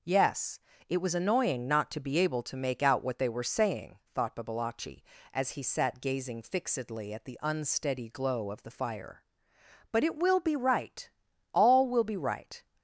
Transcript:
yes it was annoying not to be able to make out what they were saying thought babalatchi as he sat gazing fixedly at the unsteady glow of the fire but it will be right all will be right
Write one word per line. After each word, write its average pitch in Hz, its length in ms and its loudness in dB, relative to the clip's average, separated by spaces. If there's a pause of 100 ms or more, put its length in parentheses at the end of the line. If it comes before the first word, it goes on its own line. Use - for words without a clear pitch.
yes 175 560 2 (300)
it 175 80 0
was 175 180 0
annoying 180 520 0
not 151 240 0
to - 80 -6
be 135 180 -2
able 160 260 2
to - 140 -10
make 131 260 -2
out 139 200 4
what 127 160 -2
they 127 100 2
were 120 140 -2
saying 160 560 -2 (140)
thought 120 220 -2
babalatchi 117 680 -6 (300)
as 131 180 -2
he 143 120 -8
sat 131 380 -2
gazing 127 400 -4
fixedly 113 720 -6
at 110 120 -10
the 123 160 -12
unsteady 147 680 -2
glow 123 420 -2
of 107 120 -8
the 117 80 -12
fire - 540 -6 (680)
but 226 120 2
it 320 120 0
will 370 240 4
be 311 160 0
right 240 540 -2 (440)
all 254 340 8
will 240 160 2
be 208 140 -2
right 123 460 -4 (200)